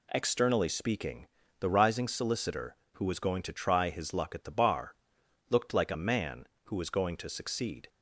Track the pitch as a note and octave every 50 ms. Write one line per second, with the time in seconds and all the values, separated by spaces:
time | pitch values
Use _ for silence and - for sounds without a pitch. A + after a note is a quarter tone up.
0 | _ - - C3 - - - - B2 B2 B2 A#2 G2+ - - - - A#2 G#2+ -
1 | - D#2 B1 A#1+ C2 _ _ _ _ _ _ _ - F#2 F#2 G2 G#2+ A2 A2 A#2+
2 | B2 A#2+ - - B2 A2+ A#2 - - G#2+ - B1+ B1 B1 - _ _ _ _ -
3 | G2 F#2 F2+ - - F#2+ F#2 F#2 - - - - - G2 F#2 F2 F2+ F2 D2+ F2
4 | D#2+ - - F2 D#2 - - E2+ _ - - A2+ A#2 A2 E2+ B1+ A#1+ - - _
5 | _ _ _ _ _ _ _ _ _ _ A#2+ A#2+ - - - G2 E2+ - - D#2
6 | E2+ G#2 B2 A#2 E2+ C#2+ B1 B1 - _ _ _ _ - A2 F#2 E2+ - - G2
7 | F#2+ F2 E2+ - - D#2+ - - - - - - B2+ G#2+ C#2+ A#1 - - _ _